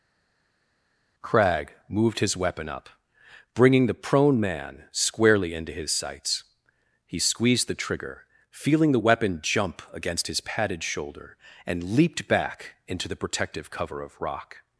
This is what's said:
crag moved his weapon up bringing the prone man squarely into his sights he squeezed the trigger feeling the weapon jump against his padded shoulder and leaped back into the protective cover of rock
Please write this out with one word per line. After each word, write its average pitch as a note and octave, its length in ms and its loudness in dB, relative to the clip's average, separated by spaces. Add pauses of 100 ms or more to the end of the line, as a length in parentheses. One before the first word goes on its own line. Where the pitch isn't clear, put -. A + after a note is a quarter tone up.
(1200)
crag F2 520 2 (140)
moved G#2+ 320 2
his G2 180 0
weapon D#2+ 320 -4
up C2+ 200 -12 (640)
bringing C3 320 6
the G#2 80 -2
prone C#3 460 2
man C#2+ 520 -4
squarely G#2 640 2
into E2 180 -8
his D2+ 200 -8
sights - 520 -6 (640)
he E2+ 140 -8
squeezed A#2+ 480 2
the F#2 80 -6
trigger C#2+ 500 -8 (260)
feeling D#3 400 2
the B2 80 4
weapon G#2 420 2
jump G2 400 -4 (120)
against F2 340 -6
his - 140 -6
padded F#2+ 420 -6
shoulder D2 540 -10 (280)
and F#2 300 -4
leaped - 320 2
back - 480 -2 (120)
into F2+ 200 -6
the - 80 -8
protective - 540 -6
cover D#2+ 320 -8
of C#2+ 200 -16
rock - 360 -8 (220)